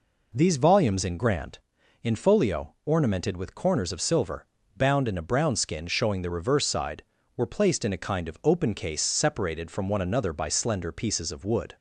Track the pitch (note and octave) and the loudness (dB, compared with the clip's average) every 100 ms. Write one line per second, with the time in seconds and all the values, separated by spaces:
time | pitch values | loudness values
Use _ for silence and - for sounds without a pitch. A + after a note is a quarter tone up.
0 | _ _ _ A#2 F3+ D3 D#3 G3+ C3+ F#2+ | _ _ _ 2 2 6 6 6 6 2
1 | F2+ F2 A#2 F2 C2 - _ _ _ _ | -2 0 0 0 -4 -14 _ _ _ _
2 | A#2+ A2 F#3+ G#3+ A#2+ D#2 D2 _ - D#3+ | -2 2 4 4 4 0 -6 _ -2 2
3 | C3+ F#2+ G2+ F2+ F#2 - F#3 E3 F2 E2 | 2 0 -2 -6 -8 -4 0 0 -2 -4
4 | - E3 F#2+ C#2+ _ _ _ - C3+ C#3+ | 0 0 0 -6 _ _ _ 0 2 2
5 | B2 F2+ D#2+ B2+ D#3+ A2 - D#2+ E2 - | 0 -2 0 0 2 0 -4 -6 -4 -2
6 | A2 F#2+ F2 E2+ F#2 C#3+ - F2+ C#2+ D#2 | 0 0 -2 -2 0 0 0 -2 -4 -8
7 | _ _ _ - A#2+ - G3+ - G#2+ F#2+ | _ _ _ -4 -4 2 2 2 -2 -4
8 | - F#2+ D#2+ - D3 F3 C3+ F#2+ F2 D#2 | -2 -4 -4 0 2 2 0 -2 -4 -4
9 | - - D3+ - F2+ D#2+ E2 - G2 G2+ | -2 0 0 0 -4 -4 -6 -4 -2 0
10 | F2+ A#2+ F#2 D#2 D#2 - B2 G2 E2+ - | 0 0 -2 -4 -4 -2 -2 -2 -4 -4
11 | A2 - E2 D2+ F#2+ A2+ - - | -4 -4 -6 -6 -2 -2 -2 -14